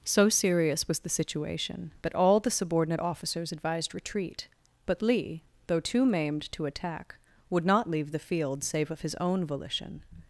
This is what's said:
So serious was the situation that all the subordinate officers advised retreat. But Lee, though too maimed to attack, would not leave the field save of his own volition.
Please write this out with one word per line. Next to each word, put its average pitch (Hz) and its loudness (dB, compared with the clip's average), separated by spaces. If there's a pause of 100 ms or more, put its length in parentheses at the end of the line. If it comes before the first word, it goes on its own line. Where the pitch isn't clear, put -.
So 208 6
serious 175 2
was 156 -2
the 170 -10
situation 160 -4 (100)
that - -4
all 190 8
the 220 0
subordinate 165 0
officers 170 -4
advised 165 -4
retreat. - -6 (400)
But 185 0
Lee, 208 0 (240)
though 165 2
too 240 2
maimed 151 0
to 156 -4
attack, - -8 (340)
would 170 2
not 196 4
leave 151 -2
the 156 -4
field 143 -2
save 156 0
of 160 -8
his 156 -4
own 180 0
volition. 143 -6 (280)